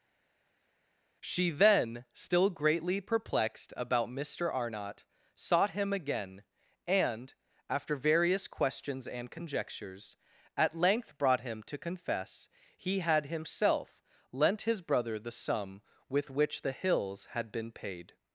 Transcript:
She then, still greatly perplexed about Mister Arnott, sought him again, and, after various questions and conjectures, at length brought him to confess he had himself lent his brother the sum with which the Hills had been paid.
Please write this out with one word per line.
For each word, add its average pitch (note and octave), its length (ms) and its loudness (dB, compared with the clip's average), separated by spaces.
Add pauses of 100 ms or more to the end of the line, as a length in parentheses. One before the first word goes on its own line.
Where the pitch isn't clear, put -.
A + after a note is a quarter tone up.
(1200)
She F3 300 2
then, C#3+ 540 4 (100)
still F3+ 340 4
greatly E3+ 500 2
perplexed D#3 760 -2
about A#2+ 320 0
Mister C#3 420 -2
Arnott, A2 540 -4 (300)
sought F#3 360 2
him G3 220 -2
again, A2+ 500 -4 (440)
and, C3+ 480 0 (340)
after C#3+ 260 0
various E3+ 520 2
questions C3 600 -2
and A#2+ 240 -8
conjectures, A2 840 -6 (400)
at D#3+ 200 2
length F#3+ 420 2
brought B2+ 220 4
him A2+ 240 -8
to - 120 -8
confess B2 720 -6 (260)
he F#3+ 260 -2
had D#3 260 2
himself D#3 760 -2 (300)
lent D#3+ 300 2
his A3 180 0
brother A#2 380 0
the A2+ 120 -6
sum G#2 520 -4 (260)
with C#3 220 -2
which D3 320 -2
the C3+ 100 -2
Hills A2 540 -2
had A#2 260 -8
been A#2 180 -4
paid. F#2 440 -10 (200)